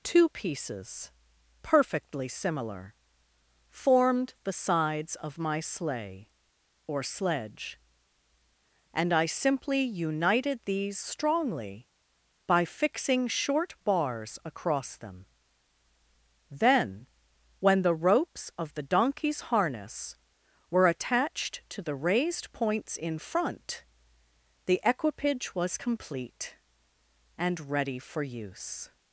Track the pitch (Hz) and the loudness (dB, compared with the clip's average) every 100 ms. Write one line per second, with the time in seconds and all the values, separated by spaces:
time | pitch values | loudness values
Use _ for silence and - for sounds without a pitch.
0 | - 349 330 - - 143 - 101 98 - | 4 6 6 2 -6 -6 -8 -10 -10 -12
1 | - _ _ _ _ _ - 311 - 151 | -14 _ _ _ _ _ 4 4 4 -2
2 | _ 143 131 - 185 151 113 95 98 _ | _ -8 -6 -4 -4 -2 -4 -8 -12 _
3 | _ _ _ _ _ _ _ - - 254 | _ _ _ _ _ _ _ -2 4 6
4 | 254 254 254 - - - - 170 156 151 | 6 2 -2 -6 -6 -4 2 2 2 -2
5 | 160 - 151 151 160 156 - - 160 123 | -6 -8 -8 -4 -2 -2 -4 -4 -4 -4
6 | 101 95 104 _ _ _ _ _ - 143 | -6 -12 -18 _ _ _ _ _ -6 -4
7 | 131 - 185 147 110 - - - _ _ | -4 -2 0 0 -4 -10 -14 -14 _ _
8 | _ _ _ _ _ _ _ _ _ - | _ _ _ _ _ _ _ _ _ -2
9 | 175 165 165 - 269 269 - 269 254 190 | 2 2 2 0 0 0 0 0 0 -2
10 | 160 156 170 226 285 262 - 196 196 196 | -2 0 2 2 0 -4 -2 -2 -2 -6
11 | - - 302 330 294 151 104 101 - _ | -8 -2 0 2 0 -4 -6 -12 -18 _
12 | _ _ _ _ - 175 175 - 294 - | _ _ _ _ 2 2 2 -2 -2 -2
13 | - 254 247 - - 285 359 - - 185 | 0 0 0 -2 0 0 0 -4 0 2
14 | 139 117 107 - 160 - 175 143 - - | 0 -4 -8 -10 -12 -4 0 0 -2 -12
15 | 107 92 98 _ _ _ _ _ _ _ | -14 -14 -18 _ _ _ _ _ _ _
16 | _ _ _ _ _ 139 226 269 120 95 | _ _ _ _ _ 2 4 4 2 -8
17 | 131 _ _ _ _ _ 190 190 180 160 | -16 _ _ _ _ _ 4 6 4 4
18 | 175 226 349 - - - 156 - 139 180 | 4 4 2 -8 -12 -8 -6 -6 2 4
19 | 247 - 294 294 - 226 170 117 101 - | 4 0 -4 -4 0 2 2 -2 -10 -10
20 | - - _ _ _ _ _ 180 185 165 | -12 -14 _ _ _ _ _ 6 6 4
21 | - 240 285 - - - _ - 160 139 | 0 0 0 -2 -6 -8 _ -8 -4 -2
22 | 160 214 320 330 - - 220 214 - - | 2 2 2 -2 -8 -2 0 0 -4 -6
23 | 170 156 - 339 294 110 - - _ _ | -4 -4 -2 -2 -2 -4 -10 -12 _ _
24 | _ _ _ _ _ _ - 185 220 254 | _ _ _ _ _ _ 0 2 2 2
25 | 311 - 285 254 - 185 180 - 240 233 | 0 2 0 0 -4 -2 -2 -2 -2 -4
26 | - 135 123 _ - - _ _ _ _ | -4 -8 -8 _ -12 -12 _ _ _ _
27 | _ _ _ - 180 170 139 143 139 127 | _ _ _ -2 -2 0 0 0 0 -4
28 | - 156 143 120 104 - - - - _ | -6 -6 -4 -6 -8 -10 -10 -10 -12 _
29 | _ | _